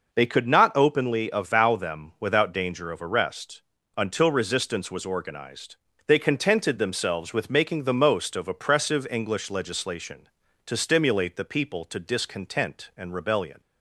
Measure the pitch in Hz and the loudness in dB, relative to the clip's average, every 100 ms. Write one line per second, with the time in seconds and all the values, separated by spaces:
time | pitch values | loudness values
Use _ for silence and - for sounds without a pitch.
0 | _ - 120 143 120 156 220 139 147 143 | _ 0 4 2 4 6 6 6 4 4
1 | 127 113 110 104 92 113 113 110 87 78 | 0 -2 -2 -4 2 4 4 2 -2 -8
2 | 78 _ 104 104 98 92 90 85 85 82 | -14 _ 2 2 2 0 -4 -6 -10 -8
3 | 85 113 82 - - - _ _ _ - | -2 0 0 -4 -16 -20 _ _ _ -4
4 | 98 - 165 139 95 127 - 107 - 90 | -4 2 2 2 0 -2 -2 -4 -4 -8
5 | 95 92 78 73 67 67 - - _ _ | -4 -6 -6 -14 -16 -18 -20 -20 _ _
6 | - 151 - 139 190 220 - 117 98 92 | 2 4 4 2 2 2 2 0 -2 0
7 | 95 85 80 117 - 139 160 160 131 123 | -2 -2 -2 -4 0 0 0 -2 -2 2
8 | 147 98 - 92 90 - - 143 - 151 | 4 2 -2 -6 -6 -6 0 0 2 -2
9 | 131 120 107 107 - 98 87 85 95 85 | -2 -6 -4 -4 -4 -6 -6 -8 -6 -8
10 | - 69 76 _ _ _ - 117 - 165 | -10 -16 _ _ _ _ -8 -6 2 2
11 | 151 101 87 - 95 147 139 90 82 101 | 4 2 0 -4 -6 -4 -4 -8 -8 -12
12 | 87 120 - 101 90 151 95 - - - | -6 -6 -6 -10 -6 -4 -4 -8 -20 -14
13 | 90 90 80 107 82 - _ _ | -10 -6 -2 -2 -4 -12 _ _